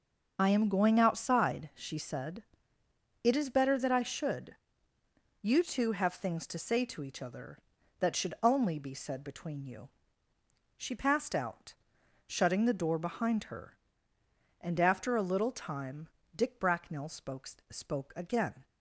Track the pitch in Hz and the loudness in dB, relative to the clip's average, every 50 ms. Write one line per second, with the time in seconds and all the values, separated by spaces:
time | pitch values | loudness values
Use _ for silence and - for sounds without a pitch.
0 | _ _ _ _ _ _ _ - 190 190 202 208 220 208 190 185 208 220 220 233 | _ _ _ _ _ _ _ 2 4 4 4 4 4 2 4 4 6 6 6 6
1 | 233 - - - - - 254 240 190 135 139 139 151 - _ - - - 160 151 | 6 4 4 0 0 2 4 4 4 2 0 -4 -10 -12 _ -14 -10 -8 -8 -8
2 | - - - 135 131 151 175 226 - _ _ _ _ _ _ _ _ _ _ _ | -6 -6 -6 -6 -6 -6 -8 -12 -16 _ _ _ _ _ _ _ _ _ _ _
3 | _ _ _ _ - 233 240 294 294 262 - 262 262 269 277 262 247 254 254 254 | _ _ _ _ 2 4 4 4 -2 2 2 2 4 4 2 2 2 2 2 2
4 | 240 - - - 311 262 160 127 127 - - _ _ _ _ _ _ _ _ _ | 0 -2 -6 -4 -2 -2 -2 -4 -8 -14 -20 _ _ _ _ _ _ _ _ _
5 | _ _ _ _ _ _ _ _ - 202 247 320 349 - - - 233 226 208 180 | _ _ _ _ _ _ _ _ 0 2 4 4 2 2 0 0 0 0 2 2
6 | 202 180 - - - 185 165 165 - - - 165 - - 233 240 247 240 - - | 0 0 0 -2 -4 -4 -4 -4 -6 -6 -8 -8 -4 0 0 0 0 -2 -6 -10
7 | 143 135 - - 135 123 127 123 120 123 143 _ _ _ _ _ _ _ _ _ | -10 -10 -10 -10 -12 -10 -10 -12 -14 -14 -16 _ _ _ _ _ _ _ _ _
8 | - 170 143 - - 175 - - - 233 262 277 247 185 160 151 139 139 135 - | 0 0 0 0 -4 -4 -4 2 4 4 4 4 2 0 0 -2 -6 -8 -10 -8
9 | - - 139 131 143 147 - - - 165 147 143 139 131 117 - - - _ _ | -8 -8 -8 -6 -8 -12 -14 -10 -10 -8 -8 -8 -8 -10 -12 -12 -14 -18 _ _
10 | _ _ _ _ _ _ _ _ _ _ _ _ _ _ _ _ - - 247 - | _ _ _ _ _ _ _ _ _ _ _ _ _ _ _ _ -8 -8 -8 0
11 | - 277 285 302 - - - 151 127 113 - _ _ - - _ _ _ _ _ | 2 2 2 2 0 -2 -2 -2 -2 -4 -10 _ _ -20 -20 _ _ _ _ _
12 | _ _ _ _ _ _ - - 196 170 180 196 226 240 226 175 175 160 165 160 | _ _ _ _ _ _ 0 2 2 4 4 4 2 2 2 2 0 0 0 0
13 | 165 170 - - 233 226 233 214 - - 123 90 - - _ _ _ _ _ _ | -2 -6 -4 -2 0 0 0 0 -2 -6 -12 -12 -12 -16 _ _ _ _ _ _
14 | _ _ _ _ _ _ _ _ _ _ _ _ - 175 170 151 175 185 190 196 | _ _ _ _ _ _ _ _ _ _ _ _ -6 -4 2 4 6 4 4 2
15 | - 254 247 226 196 175 185 190 - 254 - - - - 151 139 139 131 135 151 | 0 0 0 0 2 0 0 0 0 -2 -2 -6 -8 -8 -6 -6 -6 -8 -10 -12
16 | 160 - _ _ _ _ - 156 240 - - _ - 180 175 170 - - 160 143 | -14 -16 _ _ _ _ -2 -2 -2 -2 -2 _ 0 0 0 0 -2 -10 -8 -8
17 | 139 160 - - _ - 135 131 - - - _ _ _ - - - - 151 139 | -8 -10 -12 -10 _ -10 -10 -8 -10 -16 -18 _ _ _ -14 -14 -6 -4 -4 -4
18 | 135 _ - - 175 - 240 233 196 120 - 135 - _ _ _ | -4 _ -10 -10 -6 -2 0 0 0 0 -4 -12 -20 _ _ _